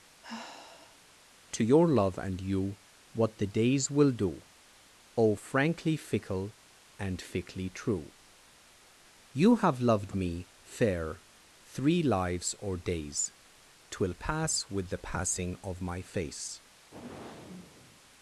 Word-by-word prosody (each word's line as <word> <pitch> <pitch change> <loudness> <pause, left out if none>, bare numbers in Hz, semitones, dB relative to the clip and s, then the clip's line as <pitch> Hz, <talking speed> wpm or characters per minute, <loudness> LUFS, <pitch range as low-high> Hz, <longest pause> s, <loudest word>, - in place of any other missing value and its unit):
To 115 - +1
your 150 +9 +8
Love 100 - +3
and 95 -1 -5
you 95 +1 -2 0.4
what 110 -1 +1
the 105 - -1
days 125 +7 +3
will 145 -1 +6
do, 100 -8 -3 0.7
O 110 -2 +6
frankly 155 +9 +1
fickle, 105 -6 -4 0.5
and 95 -3 -5
fickly 95 0 -7
true? - - -4 1.2
"You 210 - +7
have 180 - +3
loved 110 -4 +2
me, 90 -2 -4
Fair, 80 -3 -1 0.4
three 155 +7 +2
lives 90 - +1
or 95 -3 -5
days: 80 -5 -2 0.6
'Twill 95 -4 -2
pass 155 +1 -1
with 100 -2 -5
the - - -4
passing 90 0 -2
of 90 -2 -8
my 90 0 -6
face. - - -7
100 Hz, 110 wpm, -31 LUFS, 90-135 Hz, 1.2 s, your